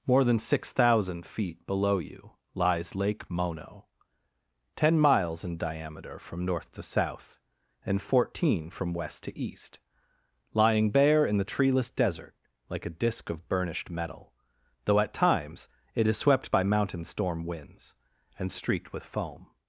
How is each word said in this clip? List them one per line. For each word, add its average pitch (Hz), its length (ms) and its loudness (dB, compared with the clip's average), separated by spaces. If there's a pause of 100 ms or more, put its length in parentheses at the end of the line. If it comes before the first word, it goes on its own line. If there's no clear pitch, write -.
More 131 160 6
than 120 160 4
six - 320 -2
thousand 101 560 2
feet 92 400 -6
below 98 320 2
you - 320 -12 (240)
lies 87 400 0
Lake 101 340 -2
Mono, 87 560 -4 (880)
ten 160 240 4
miles 101 440 4
in 85 140 -4
diameter 80 600 -8
from - 260 -6
north 90 280 -2
to - 100 -12
south, - 560 -4 (480)
and 98 160 0
fourteen 117 720 0
from 87 240 -4
west 82 300 -6
to - 140 -10
east, - 400 -8 (760)
lying 110 340 4
bare 143 340 4
in 104 140 2
the 98 80 2
treeless 131 460 0
desert 92 440 -2 (320)
like 92 200 -6
a 82 100 -8
disk - 320 -2
of 95 180 -6
burnished 90 440 -2
metal, 82 420 -6 (520)
though 104 140 4
at 104 140 0
times 82 560 0 (240)
it 110 140 2
is 110 100 2
swept - 340 2
by 95 140 4
mountain 101 400 0
storm 85 400 -4
winds 85 500 -10 (440)
and 95 160 -4
streaked - 400 -4
with - 100 -8
foam. 76 460 -8 (180)